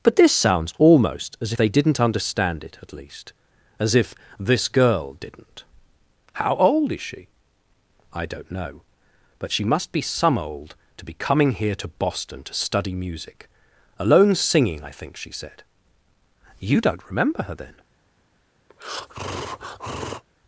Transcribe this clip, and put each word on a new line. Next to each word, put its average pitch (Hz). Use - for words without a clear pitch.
But 233
this 339
sounds 87
almost 127
as 113
if 113
they 113
didn't 143
understand 98
it -
at -
least, -
as 107
if 117
this 117
girl 92
didn't." -
"How -
old 247
is -
she?" -
"I 85
don't -
know; 90
but -
she 107
must 143
be 147
some 156
old, 76
to -
be 80
coming 139
here 104
to -
Boston -
to -
study 98
music, 90
alone 180
singing, 95
I 71
think -
she -
said." -
"You 110
don't -
remember 180
her, 80
then?" -